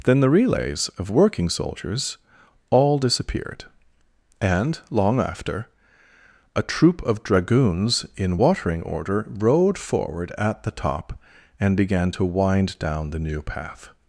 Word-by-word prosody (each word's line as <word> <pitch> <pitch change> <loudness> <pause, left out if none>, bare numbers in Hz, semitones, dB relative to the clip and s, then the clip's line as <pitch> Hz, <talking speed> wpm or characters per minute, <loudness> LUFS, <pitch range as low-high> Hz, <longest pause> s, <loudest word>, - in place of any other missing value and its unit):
Then 125 +2 +5
the 130 -1 +5
relays 175 - +2
of 95 0 -7
working 140 - +3
soldiers - - -4 0.5
all 145 +3 +5
disappeared, 130 -2 -2 0.7
and, 105 - 0
long 105 +3 +2
after, 110 - -5 0.9
a - - +2
troop 170 +2 +3
of 115 -1 -2
dragoons 105 +2 +2
in 90 -3 -2
watering 85 - +2
order 105 +3 -4
rode 160 - +3
forward 85 +2 -4
at 105 0 -2
the - - -4
top - - -6 0.4
and 100 -1 +2
began 90 -2 +1
to 95 - -2
wind 95 +1 +1
down 75 -1 -4
the 80 - -6
new 75 -1 -5
path. - - -11
100 Hz, 130 wpm, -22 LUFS, 90-130 Hz, 0.9 s, Then